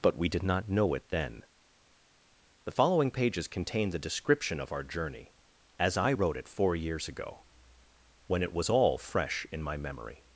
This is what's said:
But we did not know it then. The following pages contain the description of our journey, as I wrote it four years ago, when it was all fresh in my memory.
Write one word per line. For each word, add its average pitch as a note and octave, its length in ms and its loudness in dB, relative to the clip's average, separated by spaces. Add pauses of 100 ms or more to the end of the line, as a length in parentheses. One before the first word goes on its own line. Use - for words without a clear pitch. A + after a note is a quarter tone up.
But F2+ 160 4
we E2+ 120 2
did F2 140 0
not F#2+ 260 0
know G2 240 4
it C2 160 -4
then. C#2 340 -4 (1200)
The - 60 -6
following D3 400 4
pages A#2+ 360 -2
contain G#2 420 -2
the E2+ 100 -4
description - 600 -2
of C2+ 120 -8
our C#2+ 120 -6
journey, C#2 480 -8 (480)
as F2+ 180 2
I A2+ 160 2
wrote F#2+ 280 2
it D2+ 100 -12
four F#2+ 280 2
years D#2+ 320 -4
ago, - 320 -10 (880)
when F2+ 160 2
it F2 100 -2
was E2+ 160 0
all G#2 280 4
fresh - 540 -4
in D#2+ 100 -6
my D2+ 160 -4
memory. B1+ 460 -10 (140)